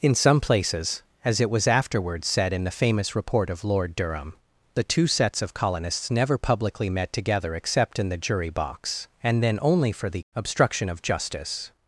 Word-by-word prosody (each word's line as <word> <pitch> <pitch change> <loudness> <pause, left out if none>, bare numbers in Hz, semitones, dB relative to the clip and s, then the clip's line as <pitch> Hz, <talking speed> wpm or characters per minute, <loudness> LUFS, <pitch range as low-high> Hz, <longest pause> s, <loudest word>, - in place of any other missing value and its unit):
In 145 -4 +5
some 140 +3 +6
places, 90 -8 0 0.2
as 115 -3 +2
it 120 -2 +2
was 115 -3 +2
afterwards 90 -10 +1
said 95 -1 +2
in 90 -1 -2
the 90 - -3
famous 110 -3 +1
report 100 -2 0
of 85 -2 -8
Lord 95 -5 -1
Durham, 80 -4 -5 0.4
the - - +1
two 165 0 +3
sets - - +2
of - - -5
colonists 85 -1 -2
never 130 +2 +2
publicly 110 -4 -1
met 95 -1 -3
together 100 -7 -1
except 80 - 0
in 100 -3 0
the 90 - -4
jury 85 -1 -2
box, 80 - -5 0.2
and 115 0 +2
then 110 -3 +2
only 150 -4 +4
for - - -5
the - - -7
obstruction 95 - +1
of 85 -1 -8
justice. - - -4
100 Hz, 185 wpm, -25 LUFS, 90-120 Hz, 0.4 s, some